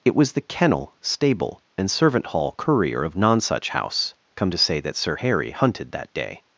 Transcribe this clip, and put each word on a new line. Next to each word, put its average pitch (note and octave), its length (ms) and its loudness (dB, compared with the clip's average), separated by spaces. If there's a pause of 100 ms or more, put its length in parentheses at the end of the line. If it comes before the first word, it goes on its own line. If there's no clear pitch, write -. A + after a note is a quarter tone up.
It - 120 2
was C#3 160 4
the C#3+ 100 -4
kennel, C#3 580 0
stable, - 640 -2 (160)
and F#2+ 120 -2
servant' C#3 380 2
hall D2 300 -2
courier D2+ 460 0
of D#2+ 100 -4
Nonsuch G#2+ 560 2
House, - 460 -4 (200)
come G2 140 0
to E2+ 80 -4
say D#2+ 220 0
that D2 160 -6
Sir D#2 220 -4
Harry E2+ 360 -2
hunted E2+ 400 -2
that - 220 -10
day. A#1 300 -8 (160)